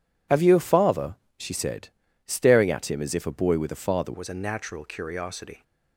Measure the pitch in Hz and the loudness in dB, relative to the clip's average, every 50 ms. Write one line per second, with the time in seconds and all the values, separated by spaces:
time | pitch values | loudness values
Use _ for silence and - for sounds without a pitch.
0 | _ _ _ _ _ _ 139 147 170 180 180 175 - - - 170 202 180 98 78 | _ _ _ _ _ _ 2 4 6 6 6 4 4 4 4 4 4 2 0 0
1 | 71 76 - _ _ _ _ _ - - 92 - - 73 57 52 - - _ _ | -6 -8 -10 _ _ _ _ _ -12 -10 -8 -6 -6 -6 -6 -8 -14 -20 _ _
2 | _ _ _ _ _ - - - - 127 123 117 104 90 76 - - - 73 71 | _ _ _ _ _ -10 -8 4 6 8 8 8 6 2 0 -4 -4 -6 -6 -6
3 | 76 71 85 85 - - 69 - 92 90 85 80 78 76 76 - - - 92 90 | -4 -4 -4 -4 -4 -6 -4 -2 0 2 2 2 0 -4 -8 -8 -4 -2 -2 -2
4 | 76 - 60 90 90 - 90 92 98 104 107 107 - - - 78 76 - - - | -2 -6 -10 -12 -12 -12 -10 -8 -6 -6 -8 -8 -10 -12 -12 -14 -14 -14 -12 -10
5 | 87 80 85 90 87 90 90 - - - - _ _ _ _ _ _ _ _ | -10 -8 -8 -8 -8 -10 -10 -14 -16 -16 -18 _ _ _ _ _ _ _ _